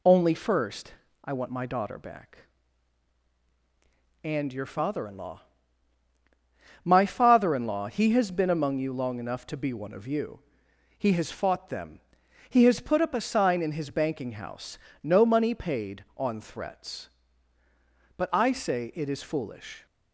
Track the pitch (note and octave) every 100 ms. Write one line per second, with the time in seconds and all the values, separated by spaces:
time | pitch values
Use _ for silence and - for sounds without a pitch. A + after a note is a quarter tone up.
0 | F#3 F#3 E3+ E3 - F3+ G#2+ - - -
1 | _ _ - C3+ A#2+ B2+ B2+ B2+ G#2 -
2 | F#2+ - - - _ _ _ _ _ _
3 | _ _ _ _ _ _ _ _ _ _
4 | _ _ D#3 D3+ C#3+ C3 C3 - E3+ G#3
5 | G#2+ F#2+ F2+ E2+ _ _ _ _ _ _
6 | _ _ _ _ _ _ - - F3 F3+
7 | G3 - A#3+ A#3 F#3+ C3+ A#2 G2+ G2+ -
8 | A3 A#3+ G#3 F3+ F#3 E3+ C#3+ C#3 C3+ B2+
9 | B2+ B2 A#2+ B2 - D3 C#3 A#2 G2+ -
10 | A2 D3 A#2 - _ _ _ _ _ _
11 | G3+ F3 D#3+ - G3 F3+ - A2+ E2 -
12 | _ _ _ _ - B3+ A#3+ A#3 - D4+
13 | D#4+ B3+ - A3+ F#3+ F3+ D#3+ D3+ C#3 D#3+
14 | D#3 D#3 B2 G#2 E2+ - - - - -
15 | D3 F#3 A#3 A3+ A3+ A#3 F3+ B2+ G2+ G2
16 | - - C3 A2 - A2 E2+ - - -
17 | - _ _ _ _ _ _ _ _ _
18 | _ - F3+ F3+ B3 C4 - B2 A#2 F3
19 | C#3+ C#3 - D3+ G2+ F2+ - - _ _
20 | _